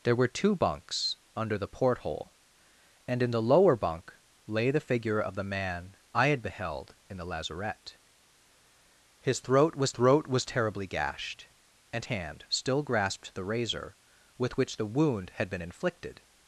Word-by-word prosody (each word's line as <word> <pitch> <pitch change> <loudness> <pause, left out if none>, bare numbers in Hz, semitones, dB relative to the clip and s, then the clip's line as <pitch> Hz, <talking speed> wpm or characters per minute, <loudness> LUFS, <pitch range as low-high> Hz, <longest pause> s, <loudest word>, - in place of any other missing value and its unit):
There 120 0 +4
were 125 +1 +4
two 200 - +2
bunks 80 - 0 0.2
under 110 -1 -2
the 100 - -4
porthole, 125 -2 -1 0.7
and 125 0 -1
in 125 - +3
the 115 -1 +1
lower 140 - +8
bunk 85 -6 -4 0.4
lay 110 +4 +2
the 155 - +3
figure 115 -6 0
of 100 -2 -3
the 100 - -4
man 95 -1 -5 0.2
I 120 +4 +5
had 145 -4 +2
beheld 100 -4 -7
in 100 - -12
the 85 - -9
lazarette. 90 - -7 1.2
His - - 0
throat 140 +5 +5
was 135 -3 +1
throat 130 +6 +5
was 130 -2 +1
terribly 110 -7 -1
gashed, 90 - -4 0.4
and - - -4
hand - - -6
still 130 +3 +2
grasped 110 -9 -1
the 95 - -7
razor 115 +2 -3 0.4
with 125 0 -2
which 130 -1 0
the 110 - -3
wound 115 - +1
had - - -3
been 95 -3 -5
inflicted. 85 +1 -6
115 Hz, 160 wpm, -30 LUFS, 100-130 Hz, 1.2 s, lower